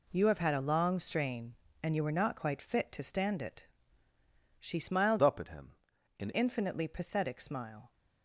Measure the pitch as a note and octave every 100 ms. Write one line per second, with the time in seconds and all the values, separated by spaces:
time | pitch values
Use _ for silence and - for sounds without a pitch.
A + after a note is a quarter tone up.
0 | _ F3+ G#3 G#3 E3+ C#3+ C3+ D#3 F3 F#3
1 | - D#3+ C#3 B2 A#2 - - _ D#3+ D#3
2 | D3+ D#3 G#3+ - D#3 C#3 - A#3+ - -
3 | C3+ F#3+ G3 F#3 A#2 - - _ _ _
4 | _ _ _ _ _ _ - E3+ - F#3
5 | G#3 A3 C#3+ - E2+ D2+ C#2 - _ _
6 | _ - G#3 - B3 - F#3+ - D#3+ -
7 | F3 G#3 D3 - - C#3 A2+ G#2+ A#2+ _
8 | _ _